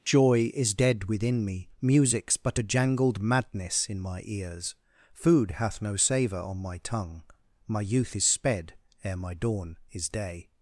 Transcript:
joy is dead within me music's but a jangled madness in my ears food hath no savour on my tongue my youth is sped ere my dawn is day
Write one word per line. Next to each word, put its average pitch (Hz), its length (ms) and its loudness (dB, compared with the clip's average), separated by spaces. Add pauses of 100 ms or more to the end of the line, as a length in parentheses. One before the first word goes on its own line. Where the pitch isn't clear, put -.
joy 123 520 4
is 117 180 0
dead 123 300 2
within 110 420 -2
me 92 240 -6 (100)
music's 127 560 4
but - 240 -2
a 120 60 -2
jangled 127 580 2
madness 107 680 -2
in 98 100 -6
my 92 240 -6
ears 90 520 -8 (380)
food 147 380 4
hath 107 300 -2
no 104 160 -2
savour 120 420 0
on 92 180 -8
my 92 200 -8
tongue 87 460 -6 (440)
my 110 140 -2
youth 113 340 0
is 101 100 -2
sped 95 500 0 (300)
ere 95 120 -4
my 90 180 -6
dawn 90 420 -4 (140)
is - 180 -8
day 90 420 -8 (120)